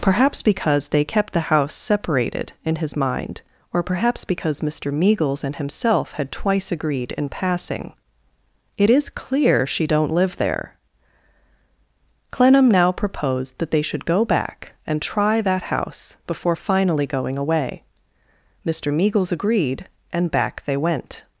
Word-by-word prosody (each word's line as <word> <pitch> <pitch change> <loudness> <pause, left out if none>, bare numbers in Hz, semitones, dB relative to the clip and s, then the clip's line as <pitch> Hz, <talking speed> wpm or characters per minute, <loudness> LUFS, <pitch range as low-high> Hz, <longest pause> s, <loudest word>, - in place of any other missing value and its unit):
Perhaps 240 +9 +5
because 155 -9 +2
they 150 0 +2
kept 210 +4 -1
the 165 -3 -1
house 150 -1 +3
separated 165 - 0
in 160 0 0
his 155 -3 -3
mind, 135 -3 -3 0.3
or 175 - 0
perhaps 210 +8 0
because 160 -6 -2
Mister 150 -2 -3
Meagles 155 -3 +1
and 140 +2 -4
himself 165 - 0
had 140 -3 -5
twice 195 -1 -1
agreed 150 -7 -3
in 145 -1 -2
passing, 180 +3 -3 0.9
'It 205 +1 +5
is 275 +4 +4
clear 265 - +2
she 160 - 0
don't 155 0 +1
live 180 +2 +1
there,' - - -3 1.6
Clennam 260 +1 +6
now 180 -5 +5
proposed 130 -10 -3
that 165 - -3
they 155 -2 +2
should - - -4
go 185 +7 +2
back - - -2
and 155 0 -1
try 215 +1 +1
that 185 -4 -1
house - - -4
before 175 -1 -1
finally 180 -5 +1
going 135 -1 -3
away. 145 -1 -2 0.8
Mister 160 -2 -1
Meagles 190 +4 +1
agreed, 180 - 0 0.2
and 175 -1 -1
back - - -1
they 140 -1 -1
went. 160 0 -3
170 Hz, 145 wpm, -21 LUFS, 145-200 Hz, 1.6 s, Clennam